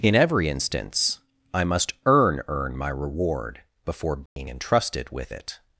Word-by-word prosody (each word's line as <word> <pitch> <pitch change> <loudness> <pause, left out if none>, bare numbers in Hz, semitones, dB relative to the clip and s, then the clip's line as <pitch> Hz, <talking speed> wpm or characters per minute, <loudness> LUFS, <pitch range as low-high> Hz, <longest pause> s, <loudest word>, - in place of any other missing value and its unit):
In 110 -1 +5
every 115 - +5
instance 70 -2 0 0.3
I 90 - +2
must 90 0 +1
earn - - +6
earn 70 -3 -4
my 70 +2 -4
reward 75 +3 -4 0.2
before 80 -3 -4
being 70 -1 -13
entrusted 65 +2 0
with - - -9
it. - - -10
75 Hz, 145 wpm, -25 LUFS, 70-90 Hz, 0.3 s, earn